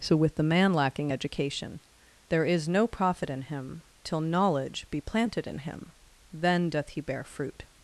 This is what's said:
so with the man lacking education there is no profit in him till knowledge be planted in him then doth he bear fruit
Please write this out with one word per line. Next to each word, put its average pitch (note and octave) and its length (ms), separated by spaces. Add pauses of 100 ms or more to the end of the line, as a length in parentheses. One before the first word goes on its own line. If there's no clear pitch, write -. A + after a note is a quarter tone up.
so - 140
with D#3 200
the D#3 80
man F3+ 300
lacking C#3+ 400
education - 680 (480)
there D#3+ 160
is D#3+ 220
no G3+ 200
profit F#3 420
in C3+ 140
him C3+ 400 (180)
till D#3+ 200
knowledge E3 680
be E3+ 120
planted A3 440
in D3+ 140
him D#3 320 (420)
then F3 360
doth D3 200
he D3 120
bear C3 220
fruit - 420 (180)